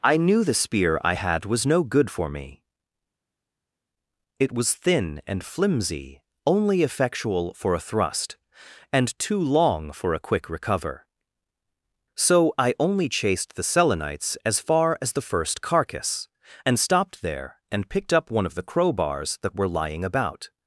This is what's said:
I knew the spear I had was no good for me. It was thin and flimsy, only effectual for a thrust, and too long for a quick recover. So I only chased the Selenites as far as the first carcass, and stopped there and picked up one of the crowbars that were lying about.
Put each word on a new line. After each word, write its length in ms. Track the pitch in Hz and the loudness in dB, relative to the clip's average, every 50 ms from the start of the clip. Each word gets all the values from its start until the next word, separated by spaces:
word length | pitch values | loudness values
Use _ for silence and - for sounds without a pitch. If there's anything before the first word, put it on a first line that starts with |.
| - | 4
I 140 | 131 151 | 4 4
knew 260 | 160 165 180 208 226 220 | 4 4 4 4 4 4
the 120 | 160 113 | 2 2
spear 440 | - - - - 104 92 82 80 76 - | 0 0 0 2 2 4 4 2 2 0
I 100 | 85 | 0
had 340 | 90 85 95 90 82 82 - | 0 0 0 0 0 0 0
was 220 | 98 113 117 - | -2 -2 0 2
no 160 | 135 156 180 | 2 2 2
good 260 | 165 113 - 143 139 | 0 2 2 2 2
for 220 | 107 - - 85 76 | 2 0 -4 -4 -4
me. 320 | 71 73 67 69 69 _ _ _ _ _ _ _ _ _ _ _ _ _ _ _ _ _ _ _ _ _ _ _ _ _ _ _ _ _ _ _ _ _ _ _ _ _ | -4 -8 -10 -12 -18 _ _ _ _ _ _ _ _ _ _ _ _ _ _ _ _ _ _ _ _ _ _ _ _ _ _ _ _ _ _ _ _ _ _ _ _ _
It 120 | 135 135 | -2 -2
was 220 | 120 123 120 - | 0 -2 -2 -2
thin 480 | - - - 180 180 143 95 80 73 73 _ | -4 0 0 2 2 2 0 -2 -6 -10 _
and 180 | - 98 92 - | -6 -6 -6 -6
flimsy, 800 | - - - 190 208 170 120 95 - 82 71 67 67 67 - _ _ _ _ _ | -8 -4 -2 0 2 2 0 0 -2 -6 -6 -8 -14 -18 -20 _ _ _ _ _
only 360 | 147 180 208 214 208 196 180 | 2 2 4 2 2 2 2
effectual 680 | 160 135 - - 135 123 - - - 117 98 87 87 87 | 2 0 0 -2 -2 -2 -2 -4 -4 -2 0 0 -2 -4
for 220 | - - - 98 87 | -6 -4 0 0 0
a 60 | 85 | 0
thrust, 560 | - - - 110 92 73 - - - - - _ _ _ _ - - - - - - _ | -2 -4 0 0 0 0 -2 -6 -8 -8 -12 _ _ _ _ -20 -20 -20 -20 -20 -8 _
and 260 | - 135 127 117 - _ | 0 2 2 0 -2 _
too 200 | - - 208 202 | -4 -2 0 0
long 540 | 170 135 139 156 170 147 92 78 78 73 | 0 2 4 4 4 4 2 0 -4 -10
for 220 | 73 - - 90 80 | -10 -4 -2 -2 -2
a 100 | 78 - | -2 0
quick 240 | - 110 92 - - | -2 -2 -2 -2 -6
recover. 560 | 82 78 - - 101 87 - 78 67 - _ _ _ _ _ _ _ _ _ _ _ _ _ _ _ _ _ _ _ _ _ _ _ | -10 -6 -2 -2 -2 -2 -2 -6 -10 -10 _ _ _ _ _ _ _ _ _ _ _ _ _ _ _ _ _ _ _ _ _ _ _
So 400 | - - - 180 175 165 156 - | -2 2 4 6 6 6 4 4
I 160 | - 127 123 - - | 2 0 0 2 2
only 320 | 147 185 202 196 175 127 | 0 2 2 0 0 0
chased 460 | - - - 101 95 - - _ - | -2 -2 0 0 0 0 -2 _ -8
the 60 | - | -6
Selenites 760 | - - - 175 175 151 101 80 76 73 73 73 - - - - | -4 0 2 4 4 4 2 0 -2 -6 -6 -6 -6 -8 -8 -2
as 160 | _ 113 107 - | _ -2 -2 -2
far 380 | - - 160 160 160 165 160 - | 0 2 2 2 2 2 0 -2
as 100 | 147 131 | -4 -4
the 140 | - 143 - | -4 -4 -4
first 340 | - - 85 80 - - - | -2 -2 -2 -2 -2 -6 -8
carcass, 680 | - - 170 165 135 - - 67 - - - - - _ _ _ _ - - - - | -4 0 0 0 0 0 -8 -8 -6 -6 -6 -8 -10 _ _ _ _ -20 -20 -4 0
and 140 | 131 127 | 0 2
stopped 460 | 113 - - - - - _ - - - | 2 2 2 2 2 2 _ -8 -8 -8
there 320 | 85 73 67 67 67 - _ _ _ | -6 -6 -6 -10 -12 -16 _ _ _
and 180 | 101 101 98 _ | -6 -6 -6 _
picked 240 | - 196 - - - | -4 -6 -2 2 0
up 160 | 160 - - | 0 0 0
one 160 | 113 110 95 | -2 0 0
of 80 | 82 - | 0 -4
the 160 | - - - | -6 -10 -4
crowbars 680 | - 170 175 180 131 95 82 73 71 71 69 - - - | 0 0 2 2 2 0 -2 -2 -2 -4 -6 -6 -8 -6
that 140 | - 98 - | -6 -6 -2
were 120 | 95 98 | 0 -2
lying 360 | 92 85 82 78 76 78 82 92 | 0 0 -2 -2 -2 -4 -4 -4
about. 460 | 95 90 135 120 80 - - - - _ _ _ | -2 -2 -2 -2 -2 -6 -10 -18 -20 _ _ _